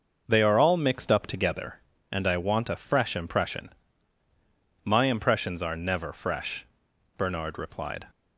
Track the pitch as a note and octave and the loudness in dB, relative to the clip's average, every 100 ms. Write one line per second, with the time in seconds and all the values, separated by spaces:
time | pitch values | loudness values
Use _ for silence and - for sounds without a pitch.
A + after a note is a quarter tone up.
0 | _ _ - A2 G#2+ G#2+ D#3 F3+ C#3+ B2+ | _ _ 2 4 6 6 4 4 0 -2
1 | - G#2+ - F#2 F#2 - - - _ _ | 2 2 2 -2 -2 -2 -10 -14 _ _
2 | _ F#2+ F#2+ F2 F2+ G#2+ A2 F2 - C#3 | _ -2 0 0 0 -2 -2 -8 0 0
3 | A#2 - E2+ G#2 F2 - - _ _ _ | 0 -4 -2 -2 -2 -6 -12 _ _ _
4 | _ _ _ _ _ _ _ _ - A2 | _ _ _ _ _ _ _ _ 2 2
5 | C3+ A2+ - A2 - F2 E2+ E2 F2+ F2+ | 4 2 2 0 -2 -4 -4 -4 -2 -2
6 | D#2+ - - D2 - - - _ _ _ | -4 -6 -4 -4 -6 -12 -14 _ _ _
7 | _ - F#2+ F2 D#2+ F#2 D#2+ - D#2 G1+ | _ -4 -2 -2 -6 -6 -10 -8 -8 -8
8 | - _ _ | -12 _ _